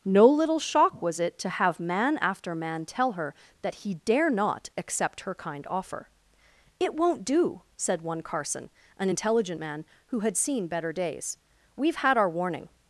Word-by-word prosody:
No 200 +2 +9
little 320 +5 +6
shock 320 +5 +4
was 170 -1 -2
it 170 0 -1
to 195 - -3
have 180 -2 +2
man 200 - +1
after 185 -2 -1
man 160 0 -5
tell 255 +8 0
her 155 -6 -6 0.3
that 200 - -4
he 200 -2 -6
dare 290 +9 +4
not 210 -3 0
accept - - -2
her 190 - -7
kind 145 -5 -10
offer. 185 +1 -6 0.7
"It 365 -2 0
won't 335 - +2
do," 345 - +2 0.2
said 185 -5 0
one 165 0 -5
Carson, 145 -2 -5 0.3
an 195 0 0
intelligent 190 -2 +1
man 155 0 -8 0.2
who 245 -4 -3
had 220 -2 -1
seen 245 - +2
better 165 -1 -3
days. 180 0 -4 0.4
"We've 315 +5 +1
had 265 -3 +4
our 200 -4 +5
warning. 170 -1 -4
190 Hz, 175 wpm, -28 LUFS, 170-260 Hz, 0.7 s, No